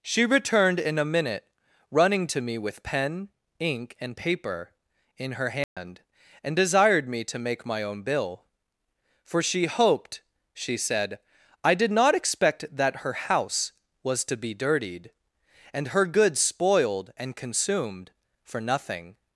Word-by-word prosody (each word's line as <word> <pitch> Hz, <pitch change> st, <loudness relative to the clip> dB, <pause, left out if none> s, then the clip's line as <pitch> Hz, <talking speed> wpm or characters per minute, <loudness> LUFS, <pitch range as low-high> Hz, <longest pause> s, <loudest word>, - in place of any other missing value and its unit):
She 235 Hz, +1 st, +3 dB
returned 215 Hz, -8 st, +4 dB
in 155 Hz, -1 st, -2 dB
a 150 Hz, -, +2 dB
minute, 165 Hz, +1 st, -1 dB, 0.5 s
running 180 Hz, +6 st, +4 dB
to 140 Hz, -, -2 dB
me 120 Hz, -2 st, -5 dB
with 105 Hz, -2 st, -7 dB
pen, 155 Hz, +8 st, -3 dB, 0.3 s
ink, 130 Hz, -8 st, -4 dB
and 125 Hz, -2 st, -9 dB
paper, 170 Hz, -, -4 dB, 0.5 s
in 130 Hz, 0 st, -7 dB
her 130 Hz, -1 st, -2 dB
hand, 90 Hz, -10 st, -7 dB, 0.4 s
and 140 Hz, +3 st, -4 dB
desired 190 Hz, -4 st, +5 dB
me 120 Hz, -2 st, -5 dB
to -, -, -6 dB
make 120 Hz, 0 st, -5 dB
my 110 Hz, -2 st, -3 dB
own 100 Hz, 0 st, -7 dB
bill; 100 Hz, -7 st, -3 dB, 0.8 s
"for 170 Hz, 0 st, -1 dB
she 175 Hz, +1 st, +1 dB
hoped," 235 Hz, +7 st, +2 dB, 0.3 s
she -, -, -4 dB
said -, -, -1 dB, 0.4 s
"I -, -, +6 dB
did 230 Hz, -1 st, +2 dB
not 240 Hz, -, +6 dB
expect 155 Hz, -, +1 dB
that 135 Hz, 0 st, -1 dB
her 130 Hz, -, -2 dB
house -, -, 0 dB, 0.3 s
was 130 Hz, -1 st, -1 dB
to 135 Hz, -, -3 dB
be 115 Hz, -2 st, -8 dB
dirtied, 105 Hz, -, -2 dB, 0.6 s
and 140 Hz, -1 st, -5 dB
her 195 Hz, +4 st, +3 dB
goods 190 Hz, -5 st, +4 dB
spoiled 145 Hz, -, +2 dB
and 125 Hz, +1 st, -9 dB
consumed 115 Hz, -, -2 dB, 0.3 s
for 120 Hz, -, -8 dB
nothing. 110 Hz, -7 st, -4 dB
140 Hz, 150 wpm, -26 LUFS, 120-180 Hz, 0.8 s, I